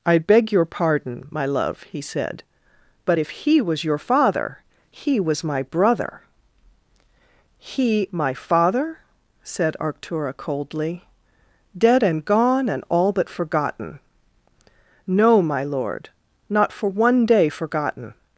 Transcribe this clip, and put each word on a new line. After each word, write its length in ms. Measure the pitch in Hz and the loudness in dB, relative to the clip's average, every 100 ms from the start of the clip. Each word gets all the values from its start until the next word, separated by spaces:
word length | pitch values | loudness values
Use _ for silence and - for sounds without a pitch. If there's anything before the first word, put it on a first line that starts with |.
"I 140 | - 170 | 2 2
beg 340 | 165 220 220 | 6 4 4
your 140 | 202 | 0
pardon, 600 | 165 - 165 151 135 120 143 | 0 -2 0 0 -2 -10 -10
my 160 | 156 | -6
love," 380 | 139 135 80 - | -2 0 -2 -4
he 180 | - 147 | -12 -12
said, 400 | - 156 - - _ _ _ _ _ _ | -8 -6 -6 -8 _ _ _ _ _ _
"but 140 | - 165 | -2 0
if 140 | 151 | -2
he 300 | - - 311 | -4 2 2
was 220 | 185 156 | 2 -2
your 160 | 156 147 | -2 -4
father, 600 | - 262 254 - 53 - _ _ _ | 0 2 2 0 -6 -12 _ _ _
he 300 | - - 254 | -8 -2 0
was 240 | 165 151 | 0 -2
my 180 | 165 139 | -2 -4
brother!" 580 | 135 160 208 196 - - _ _ _ _ _ _ _ _ _ _ _ _ _ _ | -4 2 2 2 -4 -10 _ _ _ _ _ _ _ _ _ _ _ _ _ _
"He 500 | - - 247 214 - | -10 -2 0 0 -2
my 240 | 175 143 | -2 -4
father!" 680 | 127 - 170 170 233 320 320 _ _ _ _ | -4 0 2 2 0 -4 -10 _ _ _ _
said 320 | - - 160 - | -14 -4 -4 -2
Arctura 520 | 156 - - 165 143 - | -8 -8 -8 -6 -6 -8
coldly. 680 | - 143 143 156 156 175 _ _ _ _ _ _ _ 185 | -6 -6 -6 -6 -6 -6 _ _ _ _ _ _ _ 2
"Dead 240 | 226 254 | 4 4
and 240 | 208 156 | 4 0
gone 440 | 151 208 247 262 262 | 0 2 2 2 -2
and 160 | 131 - | -4 -2
all 240 | 170 190 | 2 2
but 180 | 196 - | 0 -4
forgotten!" 680 | - 160 156 143 - 87 147 _ _ _ _ _ _ _ _ _ _ | -4 -2 -2 -2 -6 -12 -12 _ _ _ _ _ _ _ _ _ _
"No, 360 | - 185 220 226 | -2 2 6 4
my 240 | 165 139 | 4 -2
lord; 460 | 143 139 110 69 - _ _ _ _ | -4 -4 -4 -6 -12 _ _ _ _
not 220 | 208 - | 0 0
for 180 | - 202 | -2 -4
one 360 | 190 233 254 | 0 2 2
day 240 | 226 226 151 | 4 4 4
forgotten! 640 | - 160 156 147 - 110 - _ | 0 -6 -4 -4 -8 -16 -18 _